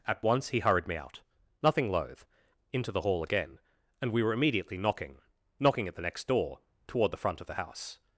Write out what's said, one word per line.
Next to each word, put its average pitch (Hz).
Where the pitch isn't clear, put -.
At -
once 120
he 120
hurried 98
me 87
out, 69
nothing 143
loath, -
into 123
the 95
hall 90
again, 80
and 127
we 113
were 110
immediately 113
knocking 90
knocking 131
at 87
the -
next -
door 82
toward 110
the -
front 90
of 90
the -
house. -